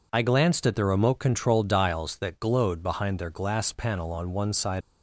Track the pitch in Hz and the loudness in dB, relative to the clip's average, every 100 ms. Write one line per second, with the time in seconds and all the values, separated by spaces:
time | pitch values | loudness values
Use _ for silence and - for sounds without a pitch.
0 | _ 117 120 127 170 170 127 107 101 98 | _ 0 4 4 4 2 0 2 2 4
1 | 113 131 131 117 123 113 101 98 95 82 | 2 2 0 0 2 2 2 2 2 0
2 | 80 - 95 - 110 123 107 85 87 - | -6 -8 -10 -4 0 2 2 0 -4 -2
3 | 101 92 85 82 98 110 - - 120 95 | -2 -2 -6 -4 -2 -2 -4 -4 -4 -4
4 | 82 85 87 95 104 104 101 95 - _ | -4 -6 -4 -2 -2 -2 -2 -4 -8 _